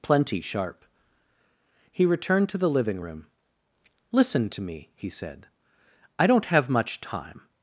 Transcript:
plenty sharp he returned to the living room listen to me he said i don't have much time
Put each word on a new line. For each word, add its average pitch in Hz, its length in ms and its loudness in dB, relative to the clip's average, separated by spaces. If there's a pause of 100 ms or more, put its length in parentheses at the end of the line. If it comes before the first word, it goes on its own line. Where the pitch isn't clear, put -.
plenty 143 400 2
sharp - 440 -8 (1040)
he 185 140 2
returned 185 440 2
to - 80 -6
the 180 120 2
living 110 320 0
room 80 280 -12 (840)
listen 151 380 2
to - 120 -8
me 82 340 -10
he 98 140 -8
said 82 380 -12 (720)
i 180 100 4
don't 240 180 4
have 143 240 2
much 120 320 0
time - 400 -12 (220)